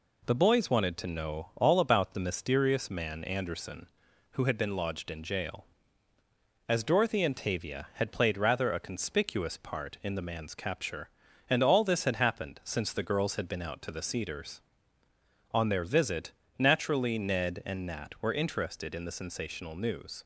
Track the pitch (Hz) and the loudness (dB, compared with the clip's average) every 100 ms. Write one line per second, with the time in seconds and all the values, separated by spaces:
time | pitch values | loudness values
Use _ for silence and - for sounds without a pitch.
0 | _ _ - 123 190 240 - 117 95 85 | _ _ -2 4 6 6 4 4 2 -2
1 | 95 80 78 78 - - 123 180 170 110 | -4 -4 -2 -4 -8 4 6 6 6 6
2 | 95 - 90 - - 131 135 135 - 92 | 4 0 -2 -2 2 2 4 0 -2 -4
3 | 80 78 - 98 90 82 - 76 - _ | -4 -6 -4 -4 -4 -6 -8 -12 -14 _
4 | _ _ _ - 131 110 104 95 82 82 | _ _ _ 0 0 0 -2 0 -2 -4
5 | - 78 80 98 80 - - _ _ _ | -8 -8 -4 -4 -4 -8 -18 _ _ _
6 | _ _ _ _ _ _ - 117 110 180 | _ _ _ _ _ _ 0 0 4 4
7 | 226 214 165 131 - 90 78 71 - - | 4 2 0 0 -2 -2 -4 -8 -10 -4
8 | 113 - 117 98 107 123 123 87 - 92 | -4 2 2 4 2 4 0 -2 -4 -6
9 | - 208 208 - 82 - - 78 69 - | 0 0 0 -2 -4 -6 -8 -8 -8 -8
10 | 101 98 87 82 78 - 101 92 - 76 | -4 -4 -4 -8 -10 -8 -6 -4 -6 -8
11 | 76 _ _ _ _ 123 131 190 196 180 | -12 _ _ _ _ 4 6 6 4 0
12 | - 113 120 - 71 - - - 107 - | 0 2 0 0 -10 -10 -6 -4 -2 -4
13 | 90 101 98 - 87 90 85 71 - 78 | 0 0 0 -2 -4 -4 -6 -8 -8 -6
14 | - 123 95 73 - - _ _ _ _ | -4 -4 -4 -8 -10 -16 _ _ _ _
15 | _ _ _ _ _ 113 110 95 85 147 | _ _ _ _ _ 2 2 2 2 2
16 | 143 82 - _ _ - 135 156 - 143 | 2 -2 -4 _ _ 2 4 4 2 0
17 | 123 113 101 95 90 90 - 95 90 76 | 0 0 0 2 0 -2 -6 -6 -6 -8
18 | 73 - 113 120 160 - 82 - 82 87 | -10 -4 -2 -2 -2 -2 -4 -6 -8 -6
19 | 87 - 90 - 80 - 85 82 113 80 | -8 -8 -8 -6 -8 -8 -8 -4 -4 -4
20 | - - | -10 -16